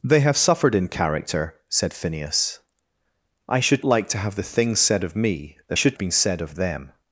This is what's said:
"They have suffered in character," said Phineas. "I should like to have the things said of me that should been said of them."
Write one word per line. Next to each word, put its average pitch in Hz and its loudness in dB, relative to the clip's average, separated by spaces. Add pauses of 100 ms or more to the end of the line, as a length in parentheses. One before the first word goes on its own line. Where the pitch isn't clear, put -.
"They 143 4
have 139 4
suffered 156 4
in 92 2
character," 78 -2 (140)
said - -2
Phineas. 78 -6 (880)
"I 127 0
should 131 2
like 117 4
to 113 -4
have 101 -4
the 95 -4
things 117 0
said 98 2
of 85 -6
me 92 -4 (100)
that 87 -2
should 120 0
been 92 -4
said 90 0
of 76 -8
them." 78 -6 (200)